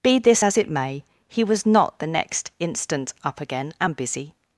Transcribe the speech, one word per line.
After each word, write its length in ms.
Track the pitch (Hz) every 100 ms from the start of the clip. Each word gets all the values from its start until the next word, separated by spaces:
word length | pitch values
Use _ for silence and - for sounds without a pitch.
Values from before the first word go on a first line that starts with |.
Be 140 | 254 254
this 260 | 233 226
as 160 | 202 208
it 120 | -
may, 340 | 151 131 139 _ _ _
he 160 | 226
was 220 | 214 214
not 340 | 214 214 165 _
the 80 | 151
next 440 | 160 - - - _
instant 540 | 175 139 - 147 131 -
up 180 | 143 -
again 320 | 147 131 143 -
and 160 | 151 151
busy. 360 | 123 135 143 _ _